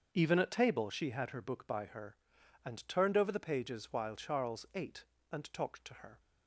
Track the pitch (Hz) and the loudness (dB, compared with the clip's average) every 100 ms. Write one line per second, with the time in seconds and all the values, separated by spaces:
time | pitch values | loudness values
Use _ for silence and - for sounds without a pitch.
0 | _ 190 156 175 185 - 240 143 104 - | _ 2 6 6 4 4 4 4 -2 -2
1 | 151 117 123 127 113 123 - 110 101 110 | -2 -2 -4 -6 -6 -6 -4 -4 -4 -10
2 | 104 - _ _ - _ 131 117 - 180 | -12 -16 _ _ -20 _ -12 -10 -2 2
3 | 196 202 202 202 - 139 120 117 - 123 | 6 6 4 0 -2 -2 -2 -8 -4 -2
4 | 110 107 - 147 123 113 - 196 143 - | -2 -6 -2 -2 0 -4 -8 -8 -8 -10
5 | - _ _ 151 - - 151 - - 117 | -20 _ _ -10 -8 -6 -6 -6 -16 -16
6 | - - _ _ | -18 -20 _ _